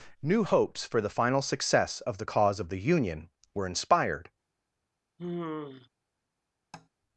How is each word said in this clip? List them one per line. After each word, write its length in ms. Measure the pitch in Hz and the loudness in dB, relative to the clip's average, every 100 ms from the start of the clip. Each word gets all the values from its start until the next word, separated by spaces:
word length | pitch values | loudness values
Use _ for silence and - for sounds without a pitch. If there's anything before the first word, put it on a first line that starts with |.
| - - | -20 -8
New 200 | 143 220 | 0 2
hopes 440 | 196 170 110 - - | 4 2 2 -4 -2
for 160 | 120 | 0
the 100 | 101 | 0
final 300 | - 120 135 | 0 2 2
success 580 | 135 131 - 135 90 - | 0 -4 2 2 2 -4
of 160 | - 101 | -8 -6
the 80 | |
cause 380 | 107 117 101 101 | -2 4 4 2
of 80 | 85 | -6
the 100 | 95 | -4
Union 520 | 110 175 104 80 82 _ _ | 0 2 0 -4 -12 _ _
were 140 | 101 92 | -6 -4
inspired. 640 | 92 - 175 120 73 - _ _ _ _ _ _ _ _ _ 175 175 165 156 143 131 123 _ _ _ _ _ _ _ _ - _ _ _ | -6 2 2 2 -4 -10 _ _ _ _ _ _ _ _ _ -8 -6 -6 -8 -10 -16 -20 _ _ _ _ _ _ _ _ -20 _ _ _